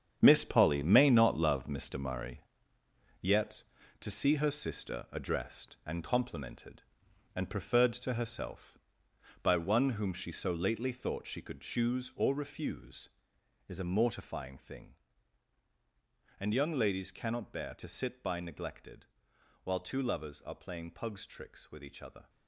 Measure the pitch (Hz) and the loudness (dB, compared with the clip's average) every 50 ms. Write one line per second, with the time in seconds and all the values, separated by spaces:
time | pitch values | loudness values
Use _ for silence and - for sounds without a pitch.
0 | _ _ _ _ - 135 151 - - - - 120 104 82 73 71 69 80 101 123 | _ _ _ _ 8 8 8 8 4 4 6 6 6 6 6 2 4 6 8 8
1 | 147 143 123 113 113 104 60 76 82 78 71 67 - - 71 67 - - - 69 | 8 8 8 8 8 6 4 4 4 4 2 2 -2 -4 -4 -4 -4 -4 -4 -4
2 | 67 67 64 60 57 62 64 - _ _ _ _ _ _ _ _ _ _ _ _ | -4 -4 -4 -4 -6 -8 -10 -12 _ _ _ _ _ _ _ _ _ _ _ _
3 | _ _ _ _ - 92 98 107 107 - - - - _ _ _ - - _ _ | _ _ _ _ 0 2 2 2 2 -2 -8 -16 -18 _ _ _ -20 -20 _ _
4 | - 107 - - - 139 151 135 147 147 139 - - 82 71 - - - 60 60 | -6 -2 0 2 2 2 2 2 0 0 0 0 -2 -2 -2 -4 -4 -4 -6 -8
5 | - _ - 76 69 85 82 67 60 - - - - - - _ _ - 82 87 | -8 _ -8 -6 -2 0 -2 -2 -2 -6 -10 -12 -12 -14 -16 _ _ -6 -6 -4
6 | 82 - - 127 123 - - 78 65 60 57 - - - - - _ _ _ _ | -2 0 0 0 0 -2 -6 -8 -8 -8 -10 -12 -14 -16 -18 -18 _ _ _ _
7 | _ _ _ _ _ _ _ 92 95 - - 101 - - - 120 123 123 113 - | _ _ _ _ _ _ _ -4 -4 -2 -4 -6 -2 2 4 4 4 4 2 -4
8 | - 131 120 117 120 - - - 62 57 55 - - - _ _ _ _ _ _ | -4 -4 -4 -2 -2 -4 -4 -4 -6 -8 -8 -14 -18 -20 _ _ _ _ _ _
9 | _ _ _ _ _ - - - _ 92 90 87 82 87 107 120 135 135 117 101 | _ _ _ _ _ -20 -20 -2 _ 2 4 4 4 2 2 4 4 2 0 0
10 | 107 95 87 - - - 85 - - 95 87 82 90 101 113 104 120 131 120 - | -2 -2 -2 -4 -6 -6 -6 -4 -2 -2 0 0 0 0 0 0 -2 -6 -6 -4
11 | - 92 71 67 - - - 92 - - 76 71 - - - 123 117 120 123 127 | -4 -2 -2 -2 -6 -8 -10 -10 -8 -8 -10 -8 -8 -4 -2 0 0 0 0 -2
12 | 127 - - - 107 127 139 143 143 139 - - 156 127 80 67 64 - - - | -4 -8 -2 0 0 0 0 -2 -6 -8 -8 -6 -4 -4 -4 -6 -12 -16 -14 -16
13 | - - _ _ _ _ _ _ _ _ _ _ _ - 92 85 92 87 90 104 | -16 -16 _ _ _ _ _ _ _ _ _ _ _ -10 -6 -4 -2 0 2 2
14 | 117 120 - - - - - 76 67 65 67 67 - - 73 60 52 52 - _ | 2 2 0 -4 -10 -8 -8 -8 -8 -8 -12 -16 -14 -14 -14 -14 -14 -18 -20 _
15 | _ _ _ _ _ _ _ _ _ _ _ _ _ _ _ _ _ _ _ _ | _ _ _ _ _ _ _ _ _ _ _ _ _ _ _ _ _ _ _ _
16 | _ _ _ _ _ _ _ _ 98 104 107 127 143 165 165 139 113 104 95 95 | _ _ _ _ _ _ _ _ -2 0 0 0 0 0 0 0 2 2 0 -2
17 | 95 - - - - 113 117 120 104 - - 82 73 67 - - - 107 - - | -6 -8 -10 -6 -4 -4 -4 -4 -6 -6 -8 -6 -6 -6 -8 -10 -8 -6 -4 -4
18 | 131 127 - _ - 95 90 87 87 85 76 - 85 78 - - - 64 57 57 | -4 -4 -6 _ -4 -4 -4 -4 -6 -8 -8 -6 -6 -6 -6 -10 -18 -18 -18 -18
19 | - _ _ _ _ _ _ _ _ _ _ _ _ 92 92 90 - - - 135 | -20 _ _ _ _ _ _ _ _ _ _ _ _ -2 -2 -2 -2 -2 -2 0
20 | 135 117 92 78 76 76 71 - - 78 78 - - - 90 85 82 85 - - | 0 0 0 -2 -2 -8 -10 -10 -10 -10 -10 -10 -8 -8 -6 -6 -6 -8 -8 -6
21 | - 113 104 95 - - - - - - - - - - - 76 69 69 - - | -6 -6 -6 -8 -12 -14 -12 -14 -14 -14 -14 -18 -16 -14 -14 -12 -12 -14 -14 -14
22 | 69 67 _ - - _ _ _ _ | -14 -14 _ -18 -20 _ _ _ _